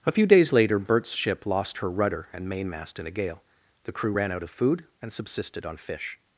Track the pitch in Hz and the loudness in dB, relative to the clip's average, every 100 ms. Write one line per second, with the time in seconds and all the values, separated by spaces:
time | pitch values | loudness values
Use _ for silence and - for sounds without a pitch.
0 | - 214 208 196 160 123 110 104 98 113 | 0 2 8 8 8 6 6 2 2 2
1 | - - - 92 104 95 101 - 95 92 | 2 -4 -2 -4 -2 -2 -2 -4 -4 0
2 | 101 80 80 87 92 95 95 80 78 - | 0 -2 -10 -10 -8 -6 -6 -8 -10 -10
3 | 80 95 92 82 _ _ _ _ - - | -8 -6 -6 -8 _ _ _ _ -12 -4
4 | 113 101 101 90 87 - 123 175 - _ | -2 0 -2 -4 -8 0 0 0 -6 _
5 | 117 - 107 - - - 78 - - 78 | -10 -8 -6 -6 -6 -8 -10 -12 -10 -8
6 | - - _ | -10 -12 _